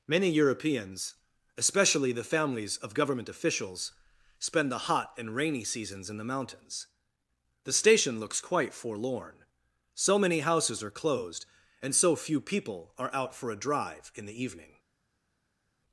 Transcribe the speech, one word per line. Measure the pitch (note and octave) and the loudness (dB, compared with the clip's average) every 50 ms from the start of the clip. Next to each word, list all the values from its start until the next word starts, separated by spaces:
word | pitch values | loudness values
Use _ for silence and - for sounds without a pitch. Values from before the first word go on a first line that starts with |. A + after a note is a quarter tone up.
| _ | _
Many | - D3+ F3+ G3 F3+ | 2 2 2 4 4
Europeans, | D#3 D3+ D3+ C#3 B2 - - D#3 C#3+ A#2+ G2+ F#2+ F#2+ F#2 - - - _ _ _ _ _ _ _ _ | 4 6 6 6 4 2 0 0 0 0 -2 -8 -10 -10 -10 -10 -10 _ _ _ _ _ _ _ _
especially | - - - - G3 G3 - - D3+ C#3 B2+ | 0 0 2 4 6 4 6 4 4 2 2
the | A#2+ A#2 A2+ | 0 -2 -2
families | - E3 D#3+ D#3 C#3+ B2+ A2+ G#2+ G2 - | 0 0 2 2 0 0 -2 -4 -6 -6
of | - - A2+ - | -8 -8 -4 0
government | D3+ D3 C3+ C#3 A#2+ G#2 - | 0 0 2 0 -4 -4 -8
officials, | - - - D#3+ - - A#2 F#2+ F#2 F2+ - - - _ _ _ _ _ _ _ _ _ | -10 -2 -2 0 0 0 -6 -6 -8 -8 -10 -10 -10 _ _ _ _ _ _ _ _ _
spend | - - - D#3+ D3 C3+ | -8 0 0 2 2 2
the | B2 A2 - - | -2 -4 0 0
hot | E3 C#3 G#2+ - - | 0 0 0 -4 -8
and | - A#2 A2 A2 | -10 -8 -6 -2
rainy | B2+ D3+ E3 D3 B2 G2+ | -2 0 0 -2 -2 -4
seasons | - - B2 G#2+ F2+ G2 G2 F#2 G2 | -4 -6 -6 -6 -8 -8 -10 -10 -10
in | G#2 | -8
the | G#2+ A2 | -8 -6
mountains. | A#2+ C3 C#3 B2+ - - - _ _ - - - _ _ _ _ _ _ _ _ _ _ _ _ _ _ _ _ | -4 -4 -4 -6 -8 -12 -20 _ _ -12 -12 -12 _ _ _ _ _ _ _ _ _ _ _ _ _ _ _ _
The | - - | 0 0
station | - - G#3 A3+ G3+ - C#3+ A#2+ A2 | 4 8 8 8 8 6 0 -2 -4
looks | G#2+ G2+ - - | -6 -4 -6 -6
quite | - - F3+ E3+ C3+ G2 - | -4 0 2 2 2 0 -4
forlorn, | - - A#2+ G#2+ G#2 A2+ C3 B2+ G#2+ F2 E2 - - - _ _ _ _ _ _ _ _ _ _ | -8 -8 -6 -4 -2 -2 -2 -2 -4 -6 -10 -16 -20 -20 _ _ _ _ _ _ _ _ _ _
so | - - - G3 | 0 4 4 6
many | G#3 G3+ F3+ E3+ D#3+ | 6 6 4 4 2
houses | C#3 E3 E3+ D#3+ D3 - A2+ G#2 | 2 4 4 4 2 0 -2 -4
are | A2 G#2 | -8 -8
closed | - - - D#3+ C3+ B2+ A#2 F2 E2 - - _ _ _ _ _ _ _ | -8 -2 0 0 0 0 -2 -6 -10 -12 -14 _ _ _ _ _ _ _
and | - C3+ C3 | -6 0 2
so | - - F3 D3+ | 4 4 4 4
few | - - - D#3 C3+ | 2 0 -2 -2 -2
people | - - G3 G3+ - - G2+ F2 E2 - _ | 0 -2 -4 -4 -2 -4 -10 -10 -12 -16 _
are | - B2+ B2+ - | -6 -6 -4 -2
out | C#3 C3 B2 - | -4 -4 -4 -6
for | - C3+ A#2+ | -8 -6 -6
a | G#2+ | -6
drive | G2+ G#2+ C3 D3 C3+ G#2+ F2 D#2 - - - _ | -4 -2 -2 0 0 -2 -4 -8 -12 -18 -18 _
in | - G#2 | -14 -12
the | G2+ G#2+ A#2+ C3 | -12 -8 -6 -6
evening. | A#2+ F2+ E2+ D#2 C#2+ - _ _ _ _ _ _ _ _ _ _ _ _ _ _ _ _ _ _ _ _ _ _ _ | -6 -8 -12 -20 -20 -20 _ _ _ _ _ _ _ _ _ _ _ _ _ _ _ _ _ _ _ _ _ _ _